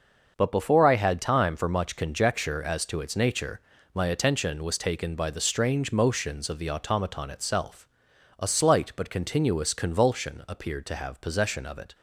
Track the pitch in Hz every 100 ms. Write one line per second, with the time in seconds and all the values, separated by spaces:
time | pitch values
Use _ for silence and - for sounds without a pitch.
0 | _ _ _ - 98 95 - 156 151 120
1 | 98 87 - 135 92 85 87 90 85 -
2 | 82 76 110 - - 76 73 82 - 85
3 | 71 98 120 - 67 - _ _ _ 95
4 | 90 85 135 143 87 76 80 - 92 85
5 | 85 80 80 76 - - 120 139 135 107
6 | 123 123 - 73 76 78 80 78 - 107
7 | 92 - 71 - - 101 - - _ _
8 | _ _ _ - 98 - 156 123 - -
9 | 92 98 85 147 147 82 76 - 87 85
10 | 123 - - 71 - - 85 71 - 78
11 | 67 71 85 82 107 - 65 69 - -